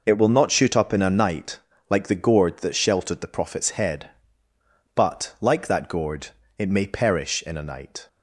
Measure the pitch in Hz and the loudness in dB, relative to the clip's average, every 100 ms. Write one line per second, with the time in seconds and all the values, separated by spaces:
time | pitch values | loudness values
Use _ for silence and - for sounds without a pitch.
0 | - 104 110 123 147 - 127 120 104 104 | 2 4 6 6 4 2 2 2 2 2
1 | 95 98 101 80 - - _ _ _ 98 | 2 2 0 -2 -10 -18 _ _ _ -2
2 | - 98 120 110 87 85 90 85 - 95 | 0 0 4 4 4 0 -6 -2 0 0
3 | - 87 - - 87 - - - 98 73 | -2 -8 -8 -8 -6 -6 -6 -2 -4 -4
4 | - _ _ _ _ _ _ _ _ - | -12 _ _ _ _ _ _ _ _ 0
5 | 95 - - - - 165 - 90 71 87 | 0 -2 -14 -4 0 0 0 -4 -2 -6
6 | 78 76 - _ _ - 98 98 98 - | -4 -8 -12 _ _ -6 -2 0 -2 0
7 | 113 85 71 - - 80 76 65 69 - | 0 0 -2 -8 -8 -10 -10 -12 -14 -18
8 | - _ | -20 _